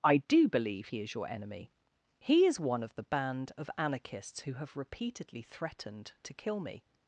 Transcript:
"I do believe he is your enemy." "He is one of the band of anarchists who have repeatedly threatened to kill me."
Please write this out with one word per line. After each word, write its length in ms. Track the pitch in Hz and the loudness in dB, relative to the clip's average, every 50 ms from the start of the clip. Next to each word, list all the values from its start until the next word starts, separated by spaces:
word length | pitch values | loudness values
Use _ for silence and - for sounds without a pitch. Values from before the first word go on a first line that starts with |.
| - | 8
"I 140 | 151 147 | 8 6
do 300 | 143 - - 277 330 320 | 6 6 4 6 6 6
believe 400 | 233 - 127 117 107 101 95 107 | 6 4 0 0 0 -4 -6 -8
he 160 | - - 110 | -6 -6 -6
is 140 | 104 107 - | -6 -6 -6
your 120 | 117 95 | -6 -4
enemy." 440 | - 117 107 104 104 101 92 92 - _ _ _ _ _ _ _ _ _ _ | -4 -6 -8 -8 -10 -10 -12 -12 -16 _ _ _ _ _ _ _ _ _ _
"He 260 | - - 294 339 370 | 2 4 6 8 8
is 140 | 370 302 - | 6 4 2
one 240 | 160 131 120 120 | 0 0 2 0
of 120 | 113 110 _ | 0 -4 _
the 80 | - | -12
band 500 | 110 _ 151 139 135 131 127 131 131 - - | -4 _ 0 0 0 0 -2 -4 -6 -6 -8
of 120 | - 151 - - | -10 -10 -8 -4
anarchists 640 | - 160 147 139 123 _ - - 98 - - - - | -2 -2 -2 -2 -4 _ -10 -10 -10 -10 -12 -16 -10
who 120 | - 143 | -8 -8
have 240 | 131 123 151 139 - | -6 -6 -8 -8 -8
repeatedly 680 | 143 135 _ - - 233 240 240 - 180 - - 120 | -10 -10 _ -8 -6 -6 -6 -6 -8 -14 -12 -12 -14
threatened 720 | 113 _ - - 165 156 - - - 107 104 107 101 - - _ | -14 _ -8 -6 -6 -6 -6 -8 -12 -12 -10 -12 -14 -14 -18 _
to 100 | - - | -18 -16
kill 280 | 135 - - 220 214 208 | -16 -6 -4 -4 -4 -4
me." 220 | 170 - 101 - _ _ _ _ _ | -6 -8 -10 -12 _ _ _ _ _